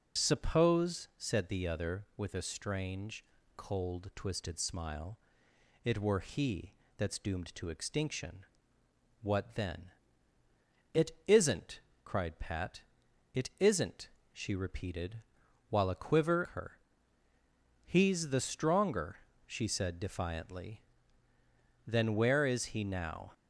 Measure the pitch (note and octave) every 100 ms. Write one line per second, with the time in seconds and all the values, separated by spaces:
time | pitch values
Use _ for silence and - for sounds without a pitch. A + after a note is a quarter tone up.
0 | _ - - D3+ - D#3+ E3+ E3+ F3 E3+
1 | - _ - A2+ F2+ F#2+ F2+ E2 E2+ F#2
2 | - - G2+ F#2 - - G#2 G2 F#2 F#2+
3 | G#2 - _ _ _ - - G2 F2+ F2+
4 | G2 - G2+ F2+ - F2 - F2 D#2+ D2+
5 | E2 A2 _ _ _ _ _ _ A#2+ G#2
6 | G#2 G2 - - C#3 F#2 - _ _ -
7 | G2+ - G#2 F#2 F2+ - F2 D#2 - D3
8 | D3+ - E2 F#2 - _ _ _ _ _
9 | _ _ G2+ G2+ - - G2 E2 F2 _
10 | _ _ _ _ _ _ _ _ _ -
11 | D#3+ - - A3 D3+ F2 - - _ _
12 | - G#2 E2+ - - E2 F2+ - - _
13 | _ _ _ C3 - _ G3 F#3 G#2+ -
14 | - - _ - - F#2+ F#2 - F#2 E2+
15 | F2+ A2+ - _ _ _ _ G#2+ F#2+ F2+
16 | - D#3 D#3 E3+ - - E2+ - _ _
17 | _ _ _ _ _ _ _ _ - F3
18 | G3 F3+ D#3+ C3 - - D#3 F#3 G3+ G2+
19 | D#2+ - - _ _ - A2 - F#2 E2+
20 | G2 - F2 D#2+ - F#2 F2+ G#2+ _ _
21 | _ _ _ _ _ _ _ _ - A#2
22 | A2+ G#2+ A#2 C#3+ C#3+ B2 - A2 G2+ F#2
23 | E2 F#2 F#2+ -